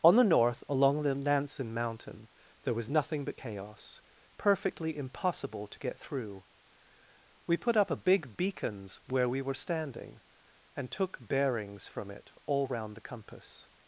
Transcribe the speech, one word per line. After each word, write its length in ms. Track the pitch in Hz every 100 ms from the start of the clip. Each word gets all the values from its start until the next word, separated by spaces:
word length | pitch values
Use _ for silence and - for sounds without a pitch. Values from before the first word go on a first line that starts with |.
On 120 | 165
the 80 | 214
north 400 | 226 147 120 120 -
along 360 | 135 139 147
the 100 | 143
Nansen 600 | 139 143 143 143 - 117
Mountain 540 | 113 120 113 - 104 110 - - -
there 100 | -
was 160 | 117 110
nothing 360 | 151 - 151
but 120 | 143
chaos, 640 | - 127 104 104 107 - - - - - -
perfectly 600 | 208 196 - - 160 151
impossible 720 | 131 - 185 - 123 107 104
to 120 | -
get 200 | - -
through. 440 | - 139 110 98 - - _ _ - - - - - - -
We 100 | 170
put 200 | - 226
up 140 | 196
a 60 | 123
big 400 | - 190 139 101
beacons 600 | 165 - 120 104 98 - -
where 200 | 131 123
we 120 | 131
were 140 | 131
standing, 640 | 135 - 165 151 113 101 113 - - - - - -
and 140 | 127
took 280 | - 190 -
bearings 680 | 120 135 139 117 104 101 -
from 240 | - 101
it 200 | 101 - - -
all 200 | 139 131
round 280 | 120 110
the 60 | 104
compass. 640 | - 120 - - - - - -